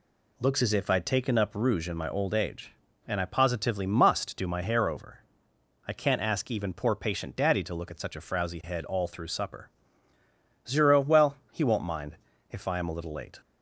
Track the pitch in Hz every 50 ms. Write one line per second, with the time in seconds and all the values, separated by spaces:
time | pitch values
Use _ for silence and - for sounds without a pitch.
0 | _ _ _ _ _ _ _ _ - 135 135 - 127 104 107 101 92 - 95 92
1 | - - 131 131 123 - 123 117 107 - - 101 113 131 110 82 80 87 85 82
2 | 80 76 - 98 98 95 107 110 98 71 - - - - _ _ _ _ _ _
3 | _ - 107 98 92 - - - 131 131 123 113 - 123 107 101 95 95 101 117
4 | 175 196 - - - - - - 95 87 87 87 87 101 117 117 107 85 76 67
5 | - - - - _ _ _ _ _ _ _ _ _ _ _ _ _ - 101 -
6 | - 139 131 - 98 110 104 98 - - 120 104 101 95 90 - - 120 104 -
7 | - 110 98 - - 67 67 - 135 160 151 104 87 - 87 85 85 - 82 -
8 | - 90 - 78 - - 92 90 87 85 87 80 - 85 90 85 76 - 95 92
9 | 90 85 - - 85 85 - - 104 - - - - _ _ _ _ _ _ _
10 | _ _ _ _ _ _ _ _ _ _ _ _ _ - 123 151 151 143 143 143
11 | 135 143 156 156 151 143 139 - _ _ _ - 151 123 110 95 78 87 82 76
12 | 73 73 73 _ _ _ _ _ _ _ - 98 - 95 90 90 87 85 80 82
13 | 82 80 76 73 60 50 - - _ _ _ _